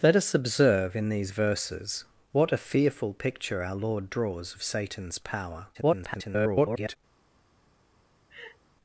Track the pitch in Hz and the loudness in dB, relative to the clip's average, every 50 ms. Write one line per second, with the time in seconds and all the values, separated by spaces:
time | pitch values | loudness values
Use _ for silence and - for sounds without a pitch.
0 | - 156 170 202 180 - - 156 123 120 - - 139 127 104 95 95 90 92 110 | 8 8 6 6 4 4 2 2 2 0 4 6 6 6 8 6 2 0 -2 -2
1 | 107 107 107 104 98 95 95 110 107 104 101 - - - 90 - 98 101 - - | -2 0 0 -2 -2 -2 0 0 2 2 2 0 -4 -8 -8 -8 -8 -8 -10 -10
2 | - _ _ _ _ _ - 135 160 160 - 120 - - - 139 143 139 - - | -12 _ _ _ _ _ 2 2 2 4 2 -4 -2 0 2 2 2 2 0 0
3 | 120 104 98 _ - 131 - - - - 110 92 87 92 95 98 104 113 110 104 | -6 -6 -6 _ -6 -6 -6 -6 -6 -4 -4 -4 -4 -4 -4 -4 -2 -2 -2 -2
4 | 95 95 - 120 117 104 90 85 87 - - - - - - 110 101 95 - - | -4 -4 -4 -2 -2 -2 -2 -6 -8 -12 -12 -10 -8 -4 -4 -4 -4 -4 -8 -10
5 | 95 87 - - _ - - 104 95 87 82 80 92 - _ - - 151 175 190 | -8 -10 -10 -10 _ -8 -6 -6 -6 -8 -10 -12 -14 -16 _ 0 2 2 2 2
6 | - - - 101 - 107 95 104 107 110 98 131 147 - 110 - 107 - - _ | -2 -8 -8 -8 -6 -4 0 0 0 2 2 2 2 2 0 -6 -6 -8 -10 _
7 | _ _ _ _ _ _ _ _ _ _ _ _ _ _ _ _ _ _ _ _ | _ _ _ _ _ _ _ _ _ _ _ _ _ _ _ _ _ _ _ _
8 | _ _ _ _ _ _ - 494 480 440 - _ _ _ _ _ | _ _ _ _ _ _ -20 -20 -18 -20 -20 _ _ _ _ _